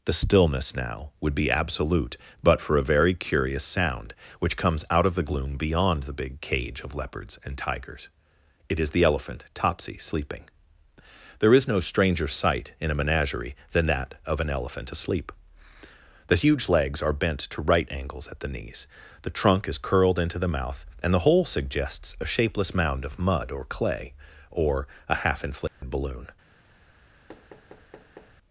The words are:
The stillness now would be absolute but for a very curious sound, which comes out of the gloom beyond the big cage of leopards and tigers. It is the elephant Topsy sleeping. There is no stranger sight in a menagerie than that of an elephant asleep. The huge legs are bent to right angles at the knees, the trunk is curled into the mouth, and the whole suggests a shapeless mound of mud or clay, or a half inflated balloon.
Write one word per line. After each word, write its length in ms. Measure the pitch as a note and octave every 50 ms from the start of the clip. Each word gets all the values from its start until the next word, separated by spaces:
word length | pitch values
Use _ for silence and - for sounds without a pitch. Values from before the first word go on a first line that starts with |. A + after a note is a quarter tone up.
| _
The 80 | - F2
stillness 600 | - - - G2+ G2 F2+ D#2+ C2+ C2 - - -
now 360 | C2 B1 A#1 A1 - D2+ D2+ _ _
would 140 | D2 D#2 C#2+
be 160 | - D#2 B1+
absolute 640 | B1 D2 E2+ E2 - - D#2 D#2 F2 E2 B1+ B1 - - - - - -
but 180 | - E2+ D#2+ -
for 160 | - - D2+
a 80 | D2 C2+
very 300 | C2+ D2+ D2 E2 F2+ F#2
curious 500 | - - - F2 C#2+ C2 C2 C#2 C2+ -
sound, 520 | - - G2 F2+ D#2 B1 A1 G1+ - - _ - - - -
which 180 | - E2 -
comes 260 | - - F#2 E2 D#2 - -
out 160 | E2+ E2+ F2
of 80 | F#2+ F2
the 80 | F2+
gloom 360 | D#2+ C#2+ D#2 C#2 C2+ C#2+ C#2
beyond 460 | C2 D2+ D#2+ D#2+ E2+ F#2+ F#2+ E2 D2 C2+
the 160 | C#2 C#2 C#2
big 220 | C2+ C2+ C2 C2
cage 400 | - - - C2 A#1+ A#1 A#1 -
of 140 | - - -
leopards 420 | D2 C#2 - - G#1 - - - - -
and 100 | C2 C2+
tigers. 540 | C#2 - D2 B1+ B1 - - - - - - _ _ _ _ _ _ _ _ _ _ _
It 120 | _ G2 F2
is 120 | D#2+ E2
the 120 | E2+ F2+ E2+
elephant 420 | D#2 D2 C#2+ - - B1 B1 - - _
Topsy 460 | - - A2 F2 - - - - -
sleeping. 460 | - - - D#2+ C#2+ - - - - - _ _ _ _ _ _ _ _ _ - _ - - - - - -
There 160 | - - G#2+ B2
is 140 | C3+ C3
no 120 | - A2 F#2
stranger 460 | F2 - - - G2 F#2+ F2 D2 D#2
sight 480 | C#2 - - - F2+ C#2 A#1+ - - - _
in 100 | D#2+ D#2+
a 60 | D2+
menagerie 600 | D2 C#2+ D2+ D#2+ D#2+ D2 C#2+ - A#1 A#1 B1+ - - - - -
than 120 | E2+ E2
that 280 | D#2+ D2 C2 C2 - - - -
of 140 | D#2 D#2+ C#2+
an 100 | D2+ D2
elephant 420 | C#2+ C2+ B1 B1 - - A#1+ -
asleep. 400 | - - - - G2+ E2 - - - - - _ - - - - - - - - - - - - - - _
The 80 | - F2+
huge 320 | F2 - D3+ D3+ C3 -
legs 360 | - F2 D#2+ C#2+ C#2 C#2+ - D#2
are 100 | D2+ D2
bent 260 | C#2+ F2 E2+ D2+ C#2
to 220 | - - - -
right 300 | D2 D#2 F2 F2 - -
angles 360 | - C2+ C2+ C#2+ - C2 -
at 120 | - - -
the 80 | -
knees, 400 | C#2+ C2 A#1 G#1 A1 - - - - - - - - - -
the 80 | - -
trunk 380 | - - - G#2+ F#2+ F#2+ -
is 100 | - -
curled 400 | - - - G2 F#2+ F#2 F#2 F2+
into 220 | F2+ F2 F2 - A2
the 80 | F#2+
mouth, 360 | F2 D#2 C2+ B1+ B1 B1+ - - - - - -
and 100 | F2 F#2
the 120 | F2+ F2+
whole 200 | D3 E3+ F#3 E3+
suggests 680 | - - D#2 C#2+ C2 - C#2+ C2+ C2 - - - - - -
a 60 | -
shapeless 480 | - - - A#2 G#2+ - G#2 F#2+ - -
mound 320 | F#2 E2 D2+ C#2 C2+ C2+
of 140 | C#2 - -
mud 320 | F2 F#2 F#2 C#2 A1+ -
or 140 | C#2 C#2 B1+
clay, 480 | - - - A#2 G2+ C2 G#1+ - - - - - - - - - _
or 380 | - F2 D#2+ D2 C#2 C2+ C2+ - - - -
a 80 | - D2+
half 260 | - - - C#2 - -
inflated 480 | C#2+ C#2 - - D#2 _ _ C2+ B1+
balloon. 400 | C#2 C#2 C#2 C#2 B1 A#1+ - - - _ _ _ _ _ _ _ _ _ _ _ _ _ _ _ _ _ _ _ - - _ _ - - _ _ - - - _ - - - _ _ - - _ - _ _ _